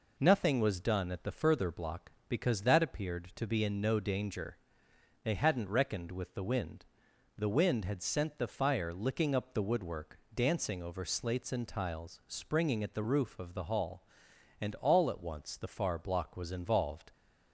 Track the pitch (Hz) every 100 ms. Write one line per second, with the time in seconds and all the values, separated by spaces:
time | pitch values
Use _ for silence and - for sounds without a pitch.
0 | _ _ 147 196 165 131 107 92 113 104
1 | 90 90 101 - 160 156 90 82 82 82
2 | - _ _ 117 127 107 107 156 165 -
3 | 95 87 87 - 104 110 107 101 107 110
4 | 101 98 104 92 82 - _ _ _ _
5 | _ _ 113 101 147 135 95 110 139 92
6 | 87 92 87 - 95 127 82 90 - _
7 | _ _ _ - 104 117 185 120 92 98
8 | - - 151 - 117 - 135 123 85 87
9 | 117 - 151 135 - 117 101 117 82 80
10 | - - _ 110 123 170 - 92 87 92
11 | 92 - 120 123 - 123 117 - 90 80
12 | 85 - _ - - 156 170 113 104 -
13 | 107 143 120 - 87 92 82 110 85 87
14 | _ - - - - - 104 - 135 180
15 | 151 - 85 78 - - - - 95 82
16 | - 92 82 - 85 90 90 107 76 76
17 | - _ _ _ _